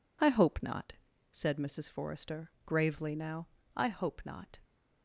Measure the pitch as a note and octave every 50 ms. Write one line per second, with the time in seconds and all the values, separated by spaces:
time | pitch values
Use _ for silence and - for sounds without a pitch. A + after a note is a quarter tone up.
0 | _ _ _ - D4+ D4+ B3 A3 F3+ D3+ - - - - A2+ G2+ - - - -
1 | _ _ _ _ _ _ - - - D#3 C#3+ D3 C#3+ C#3 - - D3 - - -
2 | D3 D3+ D3+ D3 - - D#3 D#3 D#3+ - _ _ _ - D#3+ D#3 D#3 D#3+ D3 -
3 | D#3 D3+ D3+ D3+ D#3 D#3 D#3+ E3 E3+ _ _ _ _ _ _ - B3 B3 F#3 -
4 | G3 D#3+ - - - - - - G3+ _ - - - _ _ _ _ _ _ _